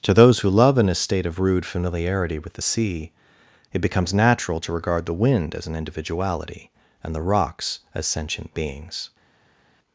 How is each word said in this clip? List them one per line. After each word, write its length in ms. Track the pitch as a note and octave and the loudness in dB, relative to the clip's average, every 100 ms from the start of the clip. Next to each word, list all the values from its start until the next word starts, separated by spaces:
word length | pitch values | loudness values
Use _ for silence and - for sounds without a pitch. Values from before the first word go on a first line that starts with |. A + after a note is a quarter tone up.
To 120 | - | 4
those 240 | G2 B2 A2+ | 8 8 8
who 100 | G2+ | 4
love 300 | G2 B2+ C3 | 6 6 6
in 100 | G2+ | 2
a 60 | |
state 320 | E2+ - F#2+ F2 | 0 -2 -2 -2
of 100 | E2+ | 0
rude 260 | F#2+ F#2 | 2 0
familiarity 760 | E2+ F2+ F2 E2+ F2 G2 E2+ D#2 | -2 -4 -2 -2 -2 -2 -2 -6
with 140 | D2+ | -8
the 100 | - | -8
sea, 500 | - - A2 E2 D#2+ _ _ _ _ _ _ | -6 -2 -2 -4 -10 _ _ _ _ _ _
it 80 | F#2 | -2
becomes 320 | F#2 G2 F2+ | 0 0 0
natural 480 | G2+ A#2 A#2+ - D#2+ | 4 4 4 0 -6
to 120 | - | -4
regard 340 | E2 - E2+ E2+ | -4 -2 -2 -2
the 140 | E2+ | 0
wind 360 | B2 A#2+ D#2 - | 2 2 -2 -8
as 100 | - | -8
an 80 | |
individuality, 960 | D#2+ D#2 D#2+ D#2 E2+ F#2+ D#2+ D#2+ - - _ _ _ | -8 -6 -8 -6 -4 -4 -4 -8 -16 -20 _ _ _
and 140 | E2 D#2 | -8 -6
the 60 | |
rocks 580 | E2+ G2+ E2+ - - - _ - | 0 0 0 -4 -10 -10 _ -8
as 100 | - | -6
sentient 480 | E2 D#2 - D#2+ | -6 -6 -8 -8
beings. 560 | E2 D2+ C#2 D#2+ - - _ _ _ _ _ _ _ _ | -6 -6 -8 -12 -14 -14 _ _ _ _ _ _ _ _